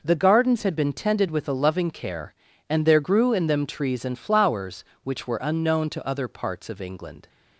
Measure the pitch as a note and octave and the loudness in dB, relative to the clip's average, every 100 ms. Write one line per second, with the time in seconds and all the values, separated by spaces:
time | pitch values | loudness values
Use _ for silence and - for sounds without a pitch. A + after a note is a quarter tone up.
0 | C#3+ E3 F#3+ A3 A#3+ A#3+ G3+ D3+ C#3+ - | 0 2 6 4 4 0 0 0 -2 -2
1 | G#3 G#3+ F#3 D#3 - C3+ D3 D#3 F3 - | -2 0 0 0 -2 0 2 2 -4 -4
2 | G#2+ E2+ D2 _ _ _ _ D#3 D#3 D#3 | -6 -6 -10 _ _ _ _ 2 6 4
3 | C#3+ G#3 B3 G#3+ D#3+ D3 C#3+ - C#3 B2+ | 4 2 4 2 2 0 -2 -2 -2 -2
4 | B2+ B2 - G#3+ F#3+ G#2+ F#2+ - - _ | -4 -6 0 2 2 0 -6 -12 -20 _
5 | - C3 - A#2 C#3+ D#3+ D#3+ D#3+ D#3 D#3 | -8 -6 -4 -4 -2 -2 0 0 -2 -4
6 | - C#3 B2+ - G#2+ F2+ - G2 F#2 F#2 | -6 -4 -6 -4 -6 -6 -10 -8 -8 -8
7 | E2 D2+ - _ _ | -12 -14 -20 _ _